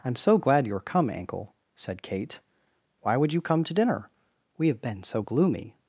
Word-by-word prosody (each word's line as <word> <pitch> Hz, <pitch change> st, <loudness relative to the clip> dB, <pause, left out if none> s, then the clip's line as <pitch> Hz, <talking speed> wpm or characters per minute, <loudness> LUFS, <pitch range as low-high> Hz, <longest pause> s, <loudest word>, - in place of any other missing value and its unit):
"I'm 125 Hz, -1 st, -3 dB
so 210 Hz, -, +6 dB
glad 140 Hz, -, +4 dB
you're 100 Hz, -2 st, -4 dB
come, 175 Hz, -, +1 dB
ankle!" 90 Hz, -, -9 dB, 0.2 s
said -, -, -6 dB
Kate. -, -, -7 dB, 0.6 s
"Why 125 Hz, -, +1 dB
would 150 Hz, +2 st, +2 dB
you 170 Hz, -, +1 dB
come 165 Hz, 0 st, +2 dB
to 165 Hz, -, -4 dB
dinner? 225 Hz, +5 st, +1 dB, 0.5 s
We 160 Hz, -1 st, +2 dB
have 130 Hz, -8 st, 0 dB
been 105 Hz, -7 st, -7 dB
so 110 Hz, -, -1 dB
gloomy!" 155 Hz, -, 0 dB
150 Hz, 195 wpm, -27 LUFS, 115-170 Hz, 0.6 s, so